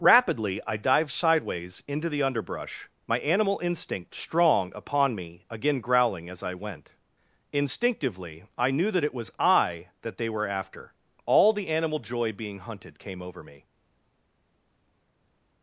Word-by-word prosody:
Rapidly 110 - +6
I 110 - -2
dived 130 +7 +3
sideways 150 - 0
into 150 +4 -2
the 145 -2 0
underbrush, 130 -5 -4 0.2
my 115 +1 +1
animal 195 - +2
instinct 175 - -4
strong 160 - +3
upon 140 -2 +1
me 85 -4 -9
again, 135 +5 0
growling 120 -8 +2
as 90 0 -10
I 90 - -4
went. 100 -2 -9 0.6
Instinctively 130 - -1
I 125 +2 +2
knew 165 +10 +2
that 180 -7 +1
it 150 - 0
was 120 -3 -6
I 85 +1 +3
that 115 - -7
they 115 - -2
were 110 -2 -2
after. 95 -3 -6 0.3
All 215 +2 +7
the 205 -2 -4
animal 160 -1 0
joy 120 -4 -2
being 105 -1 -7
hunted 100 +1 -12
came 95 -3 -9
over 90 0 -10
me. 70 0 -19
120 Hz, 145 wpm, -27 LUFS, 95-155 Hz, 0.6 s, All